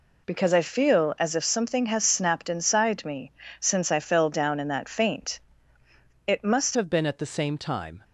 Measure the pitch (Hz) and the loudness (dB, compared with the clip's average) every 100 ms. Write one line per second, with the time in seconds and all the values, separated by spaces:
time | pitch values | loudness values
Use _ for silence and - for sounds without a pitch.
0 | _ _ - 175 190 175 160 - 285 196 | _ _ -8 0 4 4 2 0 4 6
1 | 156 - 165 160 - 226 233 254 233 220 | 4 0 -2 0 -2 -2 -2 -2 0 0
2 | - - 175 165 - 170 170 214 226 202 | 0 2 0 0 -2 -4 0 2 2 -2
3 | 151 139 - _ - - - 190 165 151 | -6 -10 -12 _ -20 -6 -2 0 0 -2
4 | - 170 156 156 147 147 147 135 - - | 2 4 4 2 0 0 -2 -4 -4 -2
5 | 226 156 - - _ _ _ _ _ _ | 0 -2 -8 -12 _ _ _ _ _ _
6 | _ _ - 202 202 247 - 247 180 170 | _ _ -2 -2 2 0 0 -2 0 0
7 | 156 - 147 - 147 147 - 117 80 90 | 0 -4 -6 -2 -2 -4 -4 -6 -6 -14
8 | _ | _